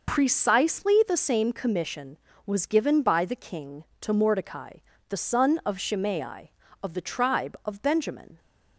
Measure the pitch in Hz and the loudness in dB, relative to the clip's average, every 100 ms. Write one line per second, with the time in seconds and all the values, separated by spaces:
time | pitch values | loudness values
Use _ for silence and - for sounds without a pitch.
0 | - - 269 - - 226 320 - 403 415 | -2 2 2 2 2 4 2 0 4 4
1 | 440 359 - 226 226 - 247 190 160 151 | 4 0 0 0 0 0 -2 -2 -4 -8
2 | 139 151 _ - - 202 - 214 247 302 | -12 -16 _ -16 -4 -4 2 2 4 2
3 | 240 170 180 247 - 165 139 143 - _ | 4 2 0 -6 -8 -10 -8 -14 -16 _
4 | - 208 214 196 - 147 127 - _ _ | -2 2 2 2 -2 -12 -12 -18 _ _
5 | _ 196 - 240 269 311 - 190 - 196 | _ -8 -2 2 4 2 0 -4 -4 -2
6 | 208 180 120 - - _ _ - 185 170 | -2 -2 -6 -10 -18 _ _ -12 -8 -8
7 | - - 254 247 151 - - 202 277 330 | -8 -2 0 0 -4 -8 -10 -2 0 0
8 | 285 127 - 160 _ _ _ | -2 -10 -16 -20 _ _ _